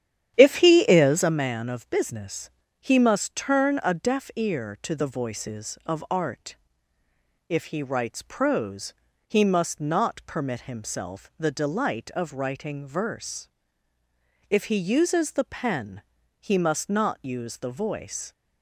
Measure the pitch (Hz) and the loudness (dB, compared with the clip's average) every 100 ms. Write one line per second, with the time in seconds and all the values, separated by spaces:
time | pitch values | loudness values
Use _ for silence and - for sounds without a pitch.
0 | _ _ _ - 277 - 349 339 - 175 | _ _ _ 8 8 10 8 8 8 8
1 | 139 160 170 156 131 113 120 123 - - | 8 4 2 2 0 -2 -6 -8 -4 -2
2 | 330 113 101 - - _ _ _ - 262 | -2 -6 -10 -14 -16 _ _ _ 2 4
3 | 240 202 - - - 277 277 285 - 170 | 4 2 -2 -8 -2 0 2 0 0 0
4 | 240 269 - - 220 151 107 104 - 147 | -2 -4 -6 -6 -4 -4 -6 -10 -8 -4
5 | 147 127 120 104 - 107 104 - - 160 | -4 -4 -6 -6 -10 -10 -12 -12 -6 -6
6 | - 185 160 - - - _ _ _ _ | -4 -4 -4 -8 -16 -20 _ _ _ _
7 | _ _ _ _ _ 160 - 156 131 131 | _ _ _ _ _ -4 -2 -8 -4 -4
8 | 117 - - - 285 226 104 101 - _ | -4 -8 -16 -2 0 0 -4 -8 -14 _
9 | _ _ _ 214 208 175 165 - 147 170 | _ _ _ 2 4 2 0 -4 -2 0
10 | 226 - - 170 139 120 - 117 104 - | -2 -4 -8 -6 -4 -6 -8 -12 -10 -10
11 | 90 98 - _ 160 135 147 185 262 113 | -10 -12 -18 _ -4 -2 -4 -2 -4 -4
12 | - - 160 135 135 135 156 143 139 151 | -8 -8 -6 -4 -6 -6 -10 -10 -8 -6
13 | 220 113 - - - _ _ _ _ _ | -6 -8 -12 -14 -16 _ _ _ _ _
14 | _ _ _ _ _ 202 - 208 175 254 | _ _ _ _ _ -2 0 -2 0 0
15 | 339 349 311 - 262 - 247 156 104 95 | 2 0 0 -4 -4 -4 -4 -4 -6 -16
16 | _ _ _ _ - 190 165 156 - 202 | _ _ _ _ -2 0 2 0 -2 -2
17 | 214 - 135 123 117 - 127 127 214 117 | -2 -4 -8 -6 -8 -8 -10 -6 -6 -6
18 | 80 - - _ _ _ | -10 -14 -14 _ _ _